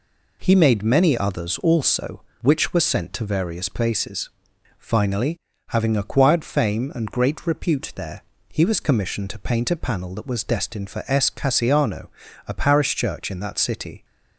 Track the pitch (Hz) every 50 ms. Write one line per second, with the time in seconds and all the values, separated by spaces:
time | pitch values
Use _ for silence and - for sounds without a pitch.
0 | _ _ _ _ _ _ _ _ - - 190 190 175 139 123 101 104 110 123 160
1 | 190 170 127 - 101 101 92 90 85 87 - - - 160 165 160 135 - - -
2 | - - - - - _ _ _ - 123 156 156 - - - 170 - - - 107
3 | 85 - - - 113 98 101 95 92 85 85 87 90 - - - 117 117 110 -
4 | - 101 101 - - - _ _ _ _ _ _ _ _ _ _ - - - 110
5 | 104 101 98 101 117 151 170 _ _ _ _ _ _ - - 117 107 113 110 107
6 | 101 - - 139 131 139 165 165 - - - 147 120 104 104 113 127 143 - 123
7 | 110 104 - 123 123 135 151 - - 170 160 - - 180 156 135 - - - -
8 | 87 78 78 - _ _ _ _ _ _ - - 160 202 110 - - - 135 110
9 | 95 - - - 98 95 - - - - 123 117 117 - 175 160 - - 113 90
10 | 90 90 95 104 - 135 127 110 - - 120 98 - - - 104 98 - - -
11 | - - 131 139 - - _ - - 139 - - 117 120 143 151 147 117 87 71
12 | 87 - _ - - - - - _ - 120 - - 143 143 147 143 - - -
13 | - 101 80 - - - 95 90 101 101 - - - - 113 - - 82 80 -
14 | _ _ _ _ _ _ _